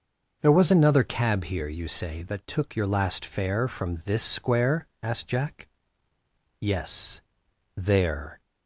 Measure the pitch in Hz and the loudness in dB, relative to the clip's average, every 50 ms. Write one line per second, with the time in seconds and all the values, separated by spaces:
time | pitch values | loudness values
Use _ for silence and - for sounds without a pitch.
0 | _ _ _ _ _ _ _ _ - 151 147 175 185 - 196 170 151 151 139 139 | _ _ _ _ _ _ _ _ 4 4 6 6 6 6 6 6 6 6 4 4
1 | 120 - - - 123 113 104 101 87 - 95 85 73 73 78 85 85 82 - - | 2 0 -2 -2 0 0 0 -2 -2 -4 -6 -6 -6 -6 -6 -8 -4 -2 -2 -2
2 | - 82 78 78 85 90 104 101 _ - - 151 143 _ - 113 104 98 101 101 | -2 -4 -8 -10 -8 -8 -10 -10 _ -6 -4 -4 -4 _ -4 -4 -2 0 0 0
3 | 98 90 - - - - - - 95 92 98 110 127 123 - - 98 87 87 80 | 0 0 -2 -4 -6 -8 -6 -4 -4 -2 -2 -2 -4 -4 -4 -6 -6 -6 -6 -6
4 | - - 98 - - - - - - - 120 120 120 131 151 165 - _ _ _ | -4 -4 0 2 4 4 4 2 2 0 0 2 2 0 -2 -2 -6 _ _ _
5 | - 110 117 - - - 123 127 139 156 _ - - _ _ _ _ _ _ _ | -6 -4 -4 -4 -4 -4 -2 -2 -2 -4 _ -14 -20 _ _ _ _ _ _ _
6 | _ _ _ _ _ _ _ _ _ _ _ _ - 101 98 85 - - - - | _ _ _ _ _ _ _ _ _ _ _ _ -4 -2 -2 -2 -4 -4 -4 -4
7 | - - - - _ _ _ _ _ _ _ _ _ _ _ - 90 98 101 98 | -4 -4 -8 -10 _ _ _ _ _ _ _ _ _ _ _ -6 0 2 2 2
8 | 90 80 76 69 69 76 - _ _ _ _ _ _ | 2 0 -2 -6 -10 -14 -16 _ _ _ _ _ _